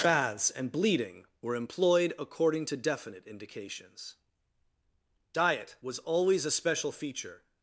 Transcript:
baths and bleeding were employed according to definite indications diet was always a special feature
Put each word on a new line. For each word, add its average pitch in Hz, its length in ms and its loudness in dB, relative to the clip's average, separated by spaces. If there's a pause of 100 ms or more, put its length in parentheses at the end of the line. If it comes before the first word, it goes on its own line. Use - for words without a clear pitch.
baths 135 460 2
and 131 220 -4
bleeding 120 540 0 (160)
were 120 140 -2
employed 175 600 2
according 156 480 0
to 139 120 -4
definite 117 500 -6
indications 101 880 -14 (1160)
diet 160 480 0
was 123 180 -8
always 175 460 2
a 151 60 -2
special 151 400 0
feature 117 520 -10 (200)